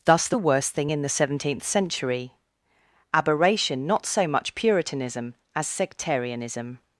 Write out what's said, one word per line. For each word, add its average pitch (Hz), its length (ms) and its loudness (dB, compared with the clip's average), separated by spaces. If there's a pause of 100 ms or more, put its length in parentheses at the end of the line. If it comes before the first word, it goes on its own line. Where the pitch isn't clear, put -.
Thus 165 220 6
the 262 120 0
worst 143 360 2
thing 147 180 -2
in 151 120 -2
the 139 80 -2
seventeenth 143 540 0
century 127 720 -2 (800)
aberration 156 720 2
not 202 200 0
so 185 220 0
much - 260 -2
Puritanism 135 800 -2 (200)
as 156 120 -2
sectarianism. 123 1120 -4 (200)